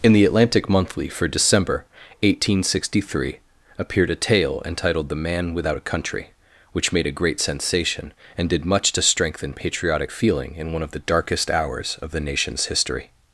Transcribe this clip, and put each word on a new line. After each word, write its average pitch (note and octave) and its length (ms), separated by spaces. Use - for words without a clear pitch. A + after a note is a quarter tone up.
In A2+ 100
the G#2 120
Atlantic A2 420
Monthly F#2 420
for - 180
December, - 580
eighteen G2 400
sixty - 340
three, C#2 400
appeared F2+ 340
a E2+ 40
tale E2 500
entitled E2 440
the D2 80
Man E2+ 380
Without D#2 220
a - 60
Country, - 520
which - 180
made E2 140
a C#2+ 140
great E2+ 200
sensation, D#2 720
and F2 140
did D#2+ 160
much G2 260
to F2+ 100
strengthen D2+ 520
patriotic D#2 580
feeling C#2+ 460
in D#2+ 160
one D#2+ 100
of D2+ 80
the - 160
darkest E2 420
hours D2 540
of D2+ 80
the - 100
nation's C#2 440
history. - 480